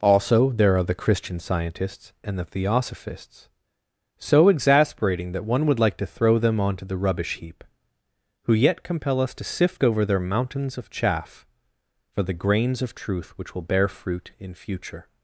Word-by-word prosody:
Also 105 +5 +5
there 105 -5 +4
are 90 - +2
the 90 +1 -2
Christian 90 -3 -1
Scientists 90 +3 -5
and 100 -2 -5
the 90 - -4
Theosophists, 105 +8 -4 0.7
so 155 +6 +6
exasperating 140 - +3
that 95 +3 -5
one 125 +7 +1
would 145 -5 +2
like 110 -3 +2
to 100 - -4
throw 115 0 +3
them 115 -1 +2
onto 100 -1 -2
the 95 0 -5
rubbish 95 -3 -1
heap, 85 0 -16 0.8
who 115 - +3
yet 115 +7 +3
compel 145 -6 -2
us 130 0 -1
to - - -10
sift 175 -4 0
over 110 -4 +3
their 100 -2 +1
mountains 125 +9 -3
of 115 -6 -10
chaff - - -3 0.7
for 100 - -2
the 95 +1 -4
grains 110 +8 0
of 125 - -5
truth 90 -5 -7
which - - -11
will 90 - -6
bear 95 +4 +2
fruit 90 -2 -8
in 95 -2 -11
future. 95 0 -10
100 Hz, 175 wpm, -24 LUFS, 95-125 Hz, 0.8 s, so